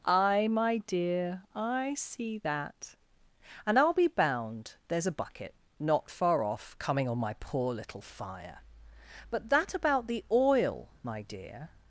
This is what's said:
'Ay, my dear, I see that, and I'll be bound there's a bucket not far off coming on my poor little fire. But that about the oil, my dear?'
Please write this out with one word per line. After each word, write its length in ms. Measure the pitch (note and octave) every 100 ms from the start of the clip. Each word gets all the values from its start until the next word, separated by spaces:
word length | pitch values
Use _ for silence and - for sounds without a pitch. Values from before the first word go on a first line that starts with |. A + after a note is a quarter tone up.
'Ay, 420 | - F#3 G3 G3+ A3
my 300 | A3 A3+ A#3 -
dear, 540 | F3+ F3 F3 F3 F#3 F#3+
I 380 | G#3+ A3+ B3+ C4+
see 420 | C#4+ - - A3+ G#3+
that, 560 | D#3 D3 D3 - - - _ _ _ _ - -
and 120 | - A3+
I'll 160 | D#4
be 140 | F4 F4
bound 680 | - D#3 B2 A2+ A2+ A2+ - -
there's 200 | E3+ F3
a 40 |
bucket 440 | - G#2+ - E2+ _ _ _
not 300 | D3+ D3+ -
far 340 | - F3 D#3
off 320 | G#2 A#2 - -
coming 300 | - C#3 B2+
on 80 | A#2+
my 160 | A2 G#2+
poor 340 | - C#3 B2
little 280 | A#2 G#2+ G2+
fire. 580 | - - G2 F#2 F2 - - - - - - - -
But 200 | A#3 A3
that 240 | C#4+ F#4
about 340 | F#4 D#4 C4+ A3+
the 160 | A#3 -
oil, 580 | A#3+ C4+ C4+ D3+ C2+ - -
my 180 | B2 G#2+
dear?' 480 | G2+ G2 F2+ G#2+ D#3 - -